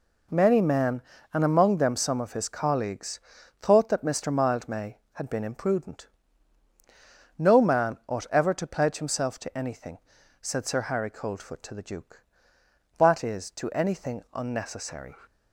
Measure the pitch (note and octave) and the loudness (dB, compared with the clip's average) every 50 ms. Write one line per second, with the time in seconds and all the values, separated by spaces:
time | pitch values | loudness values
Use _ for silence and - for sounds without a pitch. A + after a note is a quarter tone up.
0 | _ _ _ _ _ _ E3 E3+ F#3 G#3+ A#3+ A3+ F#3+ D#3 C#3 C3+ C3 B2+ B2+ B2 | _ _ _ _ _ _ 2 4 6 6 6 6 4 4 2 2 2 0 -2 -4
1 | _ _ - - _ _ - D#3 D#3 D3+ D#3 E3 F#3 G#3 G#3 D#3+ C#3+ B2 B2 - | _ _ -20 -20 _ _ -2 0 2 4 4 4 4 4 4 2 2 0 0 -2
2 | - - C3 B2 A#2+ A2 - A2+ G#2 - - - - D3+ D3 C3 A2 G2+ G2 - | -2 -2 -2 -4 -4 -6 -6 -8 -8 -8 -8 -4 -2 0 0 0 -2 -4 -6 -8
3 | - - - - _ - - - - _ _ _ - - G3+ A3 A3+ A3+ G#3+ - | -10 -14 -14 -14 _ -20 -20 -20 -20 _ _ _ 4 6 6 6 6 4 -2 -2
4 | - D#3 C#3+ - - D3+ C#3+ C#3 C3+ B2+ B2 A#2+ - - A2+ A2 G#2 G#2 A2 _ | -2 -4 -4 -4 -4 -2 0 2 2 2 2 0 -4 -6 -8 -6 -6 -8 -12 _
5 | _ _ _ - C#3+ B2 A#2 A2 G#2+ G#2+ A#2 - - F#3+ G3 F#3 - - - - | _ _ _ -12 -8 -6 -4 -4 -4 -6 -8 -4 -2 0 0 0 -2 -8 -18 -18
6 | - _ _ _ _ _ _ _ _ _ _ _ _ _ _ _ _ _ _ _ | -20 _ _ _ _ _ _ _ _ _ _ _ _ _ _ _ _ _ _ _
7 | - - - _ _ _ _ - D#3 F3+ A3+ B3+ B3 F3 C3+ B2 A#2 A2+ A2 - | -20 -20 -20 _ _ _ _ 2 4 6 8 8 8 6 4 2 2 0 -4 -8
8 | _ - B2+ A#2 - - - D3 D#3 F#3 F3+ - E3+ - - - D3+ D3+ - - | _ -6 -6 -6 -4 2 2 4 4 4 0 -2 -6 -8 -2 0 0 0 0 -4
9 | D#3 D3 - - C#3 C3 - - - - _ C3 C3 B2+ A2 - - F2 E2+ - | -6 -6 -2 -2 -2 -4 -4 -8 -14 -10 _ -6 -6 -6 -8 -10 -14 -16 -16 -16
10 | _ _ _ _ _ _ _ _ - - - C3 A2+ - - C3 A#2 - C3+ A#2 | _ _ _ _ _ _ _ _ -10 -6 -6 -6 -6 -2 -4 -4 -2 -2 -4 -4
11 | A2 G#2+ - - - A2 G2+ F#2+ - - - - - - G#2+ G#2 G2 - G2+ E2+ | -4 -6 -8 -8 -6 -6 -6 -6 -10 -14 -16 -16 -14 -14 -14 -14 -10 -10 -10 -10
12 | - _ - - _ _ _ _ _ _ _ _ _ _ _ _ _ _ _ - | -10 _ -20 -20 _ _ _ _ _ _ _ _ _ _ _ _ _ _ _ 4
13 | E3 E3 E3 - - A#2 G#2+ F#2+ F#2 - _ - - A#2+ - C#3+ E3 G3 F#3+ - | 4 4 4 2 -4 -6 -6 -6 -10 -12 _ -8 -8 -6 -2 -2 -2 -2 -2 -4
14 | - C3 A#2+ A2 - _ - - B2 B2 A#2+ A2+ G2+ - - G2+ - - E2 C#2+ | -6 -8 -8 -8 -12 _ -8 -8 -6 -4 -4 -6 -6 -8 -12 -12 -12 -12 -12 -12
15 | C2 B1+ - - - _ _ _ _ _ | -14 -16 -18 -20 -20 _ _ _ _ _